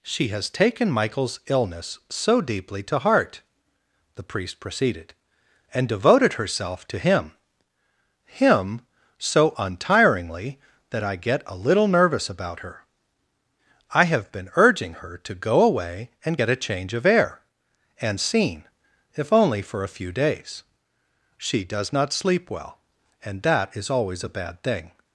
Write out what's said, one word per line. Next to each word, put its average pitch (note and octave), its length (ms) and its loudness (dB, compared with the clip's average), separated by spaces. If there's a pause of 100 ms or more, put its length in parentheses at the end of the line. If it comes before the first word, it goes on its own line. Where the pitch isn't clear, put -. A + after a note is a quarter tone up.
"She - 280 -4
has G2+ 200 -6
taken A#3 400 2
Michael's A#2 580 -2
illness G#2 520 -2 (100)
so A#3 320 0
deeply G2+ 420 -6
to D3 160 -4
heart," G3 420 0 (760)
the - 80 -14
priest - 360 -8
proceeded, - 540 -4 (580)
"and B2+ 160 0
devoted A#2 460 4
herself F#2 540 -6
to - 100 -8
him G#2 360 0 (920)
him A#2 560 2 (380)
so D3+ 400 2
untiringly G2+ 1000 0 (300)
that A2 140 -4
I G2 140 -4
get A2+ 300 -2
a F#2+ 100 -10
little F3 320 4
nervous F3 420 2
about F2 300 -8
her. - 260 -16 (1040)
I D#3+ 140 4
have D3+ 280 0
been F#2 240 -10
urging F3 380 4
her F2 240 -14
to - 160 -12
go A2 260 2
away A2 520 0 (120)
and D#3+ 140 -2
get A#2+ 160 0
a B2+ 120 0
change F#2 300 -6
of A#2+ 140 -2
air G#3+ 340 4 (600)
and G#2 200 -2
scene, C3 480 -2 (460)
if C#3+ 180 -2
only E3 300 4
for G2 220 -6
a G2 100 -10
few F2+ 160 -8
days. C3 540 -4 (760)
She - 260 -2
does G#2 280 -6
not C#3+ 200 0
sleep F3+ 380 -2
well, - 300 -10 (440)
and G2 200 -8
that C3+ 320 0
is G#2 140 -8
always G#2 340 -2
a F2+ 140 -10
bad F2 240 -8
thing." F2+ 280 -6 (240)